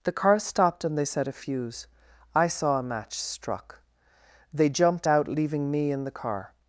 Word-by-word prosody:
The 180 Hz, -, 0 dB
car 200 Hz, +3 st, +5 dB
stopped 180 Hz, -4 st, +2 dB
and 160 Hz, -2 st, -2 dB
they 145 Hz, -, +1 dB
set 140 Hz, -1 st, -1 dB
a -, -, -4 dB
fuse. 125 Hz, -4 st, -7 dB, 0.5 s
I 160 Hz, +2 st, +5 dB
saw 150 Hz, -5 st, +1 dB
a -, -, -5 dB
match 115 Hz, -4 st, -7 dB
struck. -, -, -6 dB, 0.7 s
They 150 Hz, 0 st, +4 dB
jumped 170 Hz, +4 st, +3 dB
out 150 Hz, -1 st, +4 dB
leaving 150 Hz, -1 st, -1 dB
me 145 Hz, 0 st, 0 dB
in 135 Hz, -1 st, -4 dB
the 135 Hz, -, -7 dB
car. 100 Hz, -, -7 dB
150 Hz, 190 wpm, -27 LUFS, 135-165 Hz, 0.7 s, car